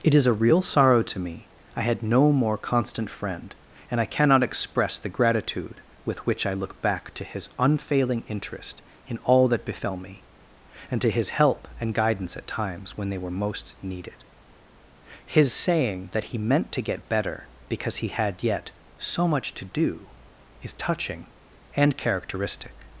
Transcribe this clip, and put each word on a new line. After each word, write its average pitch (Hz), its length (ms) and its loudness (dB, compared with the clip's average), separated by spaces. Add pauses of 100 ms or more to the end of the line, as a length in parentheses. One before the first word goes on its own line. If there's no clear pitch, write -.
It 147 120 6
is 139 100 6
a 123 80 6
real 120 300 4
sorrow 131 400 6
to - 160 -6
me. 87 300 -8 (260)
I 120 60 -4
had 110 200 0
no 123 300 4
more 113 260 2
constant 117 520 -2
friend, 98 460 -8 (340)
and 117 120 0
I 110 60 0
cannot 139 340 4
express - 560 -2
the 95 160 -6
gratitude 113 720 0 (220)
with - 200 -6
which - 220 0
I 98 80 0
look 95 260 -6
back 101 320 -2
to - 100 -10
his - 260 -8 (100)
unfailing 131 680 2
interest - 540 -8 (240)
in 117 140 -6
all 127 300 6
that 117 160 0
befell 98 320 -4
me 92 280 -14 (640)
and 120 100 0
to 113 120 2
his 107 180 0
help - 380 2 (120)
and 113 140 -2
guidance 104 420 0
at - 120 -12
times 95 500 -6
when 98 120 -2
they 98 100 -2
were 90 120 -6
most 101 520 -4
needed. 92 420 -8 (1000)
His 147 300 4
saying 107 580 0
that 110 140 -2
he 117 140 -6
meant 127 320 0
to 139 100 -2
get 101 280 -6
better 98 380 -2 (220)
"because 113 280 -2
he 113 100 -2
had 101 340 -2
yet 104 300 -2 (260)
so - 300 0
much 151 260 0
to - 120 -10
do" 101 440 -2 (540)
is - 100 -8
touching - 540 -6 (480)
and 143 200 4
characteristic. - 920 -4 (120)